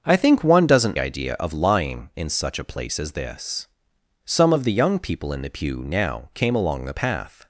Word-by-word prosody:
'I 170 - +5
think 285 +6 +5
one 170 +2 +7
doesn't 130 - +5
idea 65 0 -4
of 85 -2 -5
lying 65 -5 0
in 80 -2 -6
such 75 - -2
a - - -8
place - - -6
as 75 +1 -6
this.'" 60 -3 -7 0.6
"Some 165 -1 +4
of 155 -5 +2
the 115 - +1
young 185 - +2
people 80 - -7
in 70 -1 -7
the 70 - -8
pew 65 -4 -6
now 60 -2 -3
came 120 -1 0
along 75 - -2
the 70 - -8
path. - - -4
80 Hz, 210 wpm, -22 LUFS, -, 0.6 s, one